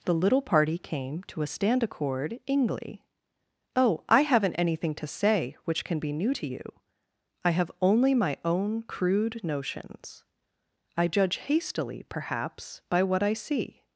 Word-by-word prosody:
The 175 - +3
little 195 +11 +4
party 160 - +3
came 150 -1 -6
to 155 - -7
a 150 - -1
stand 230 - +1
accord 145 - -3
ingly.' 275 -4 -1 0.7
Oh, 240 -11 +3
I - - +8
haven't 235 - +3
anything 165 -2 0
to 150 - -7
say 190 - +1
which 165 -1 -1
can 165 -3 -2
be 150 -1 -3
new 185 - 0
to - - -5
you. - - -6 0.8
I 175 - +4
have 175 0 0
only 235 +9 +5
my 195 - +2
own 200 +7 0
crude 215 +3 -1
notions. 145 -4 -6 0.7
I 170 0 +3
judge 185 +1 +2
hastily, 315 +4 -2
perhaps, - - -6
by 180 +1 +3
what 185 +1 +1
I 205 +1 +3
see. 225 +7 -4
185 Hz, 155 wpm, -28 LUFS, 160-225 Hz, 0.8 s, I